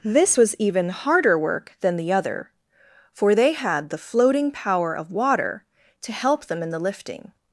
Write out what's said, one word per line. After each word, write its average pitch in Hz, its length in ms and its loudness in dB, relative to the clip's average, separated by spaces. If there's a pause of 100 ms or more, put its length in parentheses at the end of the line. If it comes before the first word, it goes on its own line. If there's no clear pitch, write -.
This 254 360 2
was 226 220 4
even 185 320 0
harder 277 460 2
work 165 440 -4
than 175 160 0
the 165 160 -2
other, - 380 -2 (640)
for 208 220 2
they 254 180 4
had 165 360 -4
the 156 100 -8
floating 269 520 2
power 175 440 -2
of 160 160 -10
water 226 540 -2 (380)
to 226 100 -10
help 285 340 -2
them 170 160 -6
in 165 80 -6
the 165 80 -6
lifting. - 540 -8 (200)